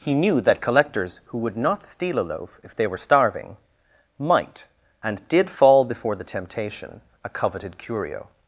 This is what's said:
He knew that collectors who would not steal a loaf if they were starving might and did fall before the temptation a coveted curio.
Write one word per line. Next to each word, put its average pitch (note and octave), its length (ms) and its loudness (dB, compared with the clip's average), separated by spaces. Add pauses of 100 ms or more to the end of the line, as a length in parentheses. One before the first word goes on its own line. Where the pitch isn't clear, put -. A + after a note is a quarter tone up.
He C#3+ 120 0
knew D#3+ 260 2
that G2+ 200 2
collectors A#2+ 640 0
who - 140 -8
would A2+ 180 -4
not D#3+ 260 -2
steal F3 380 -4
a F2+ 40 -2
loaf E2+ 380 -10
if - 100 -20
they A2 140 -2
were F#2 100 -6
starving A#2 600 2 (600)
might C#3+ 480 0 (380)
and G#2+ 240 -4
did F#3 240 2
fall C3+ 320 6
before A#2 320 -4
the F#2 80 -10
temptation G2+ 800 -8 (240)
a A2 40 -8
coveted G2 480 -4
curio. F#2+ 520 -6 (200)